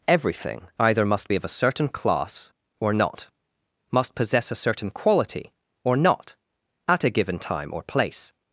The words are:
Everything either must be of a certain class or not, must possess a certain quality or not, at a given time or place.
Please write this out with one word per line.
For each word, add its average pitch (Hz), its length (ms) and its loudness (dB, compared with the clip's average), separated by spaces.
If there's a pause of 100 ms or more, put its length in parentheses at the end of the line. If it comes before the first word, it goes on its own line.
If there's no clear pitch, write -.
Everything 110 600 0 (120)
either 110 260 4
must 101 240 0
be 101 80 0
of 90 100 -2
a 82 40 -6
certain 135 400 0
class - 640 -2 (280)
or 107 140 0
not, - 360 -2 (640)
must 127 240 0
possess 120 360 0
a 113 40 -4
certain 107 360 -2
quality - 600 0 (320)
or 127 140 2
not, - 380 0 (520)
at 180 160 2
a 135 60 4
given 95 300 0
time 73 340 -6
or 82 100 -8
place. - 500 -4 (200)